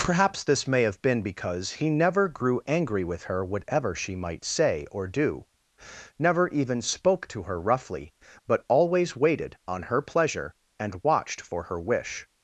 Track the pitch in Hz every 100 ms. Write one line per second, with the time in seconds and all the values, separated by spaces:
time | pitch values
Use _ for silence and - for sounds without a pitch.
0 | - 175 196 - - 143 - 131 113 95
1 | 135 120 101 90 98 90 95 - 156 151
2 | 170 190 196 135 127 123 - 165 143 101
3 | 87 85 - 92 92 101 - 147 120 87
4 | - 92 87 82 - - 147 80 71 101
5 | 95 131 143 69 - _ _ _ - -
6 | - - 160 170 180 143 127 123 107 -
7 | 185 185 - 110 85 90 92 131 - 82
8 | 76 _ - - - 117 - 131 170 180
9 | 175 117 151 143 80 - - 92 90 123
10 | 143 165 160 90 73 _ _ _ 107 95
11 | 147 143 - - - 87 82 87 85 113
12 | - - - _